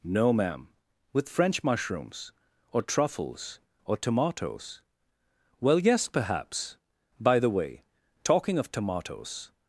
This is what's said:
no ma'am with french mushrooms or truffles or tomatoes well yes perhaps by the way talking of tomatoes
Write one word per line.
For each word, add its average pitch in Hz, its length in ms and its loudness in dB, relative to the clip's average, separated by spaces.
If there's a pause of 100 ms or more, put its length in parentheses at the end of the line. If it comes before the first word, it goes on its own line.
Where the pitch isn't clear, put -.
no 107 300 2
ma'am 85 360 -2 (440)
with 139 160 0
french 185 340 0
mushrooms 87 680 -4 (400)
or 120 100 2
truffles - 760 -4 (260)
or 104 100 0
tomatoes 117 840 -2 (800)
well 139 180 6
yes 220 300 4
perhaps - 680 -4 (420)
by 123 180 6
the 120 140 4
way 80 340 -2 (400)
talking 175 340 2
of - 140 -4
tomatoes 90 800 -6 (160)